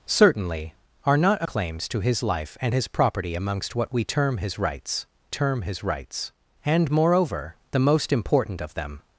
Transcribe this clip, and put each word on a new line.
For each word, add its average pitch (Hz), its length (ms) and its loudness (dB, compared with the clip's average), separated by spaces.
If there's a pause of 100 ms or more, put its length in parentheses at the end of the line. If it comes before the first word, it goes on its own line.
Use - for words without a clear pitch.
Certainly."" 87 680 2 (300)
Are 143 140 4
not 185 240 2
a 165 60 -4
claims 82 480 -4
to 113 100 -2
his 113 240 0
life 82 380 -2
and 127 120 0
his 127 140 -2
property 92 480 0
amongst 98 400 -4
what 117 180 -2
we 120 100 0
term 139 340 0
his 104 220 -6
rights 73 460 -4 (220)
term 135 340 -2
his 92 220 -6
rights; 78 460 -6 (340)
and 156 260 2
moreover, 156 680 2 (140)
the 131 80 2
most 147 340 4
important 110 480 0
of 78 140 -8
them?" 73 260 -6 (180)